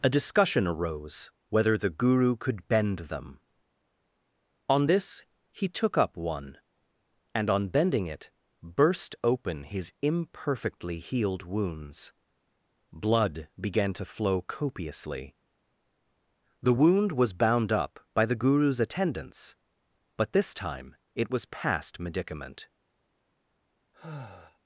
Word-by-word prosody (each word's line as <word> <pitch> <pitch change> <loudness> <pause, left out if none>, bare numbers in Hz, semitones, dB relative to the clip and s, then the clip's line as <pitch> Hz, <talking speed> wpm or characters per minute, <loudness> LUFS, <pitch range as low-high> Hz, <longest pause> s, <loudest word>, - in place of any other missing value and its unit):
A 130 - +6
discussion 145 - +4
arose 80 -3 -3 0.2
whether 110 0 +4
the 100 -3 -1
Guru 125 +6 +4
could 110 -5 -5
bend 100 -8 +1
them. - - -10 1.3
On 140 +1 +4
this 195 +4 +2 0.3
he 195 -3 -2
took 220 +4 0
up - - +3
one 75 -5 -6 0.8
and 110 -1 +1
on 100 0 +2
bending 140 - +2
it 75 -3 -10 0.3
burst 145 - +2
open 95 - 0
his 90 +2 -3
imperfectly 145 - -3
healed 95 -1 -2
wounds. 85 -6 -4 0.8
Blood 95 -4 0
began 100 -1 0
to 90 +1 -7
flow 95 +1 -1
copiously. 95 - -4 1.3
The 125 -1 +5
wound 180 +10 +5
was 125 - +2
bound 115 +3 +3
up - - -1 0.2
by 110 - +5
the 125 +1 0
Guru's 135 +2 +3
attendants, 160 - -1 0.6
but - - 0
this - - +4
time - - -8 0.2
it - - -2
was - - -1
past - - -3
medicament. 75 -6 -8
110 Hz, 110 wpm, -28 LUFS, 85-135 Hz, 1.3 s, A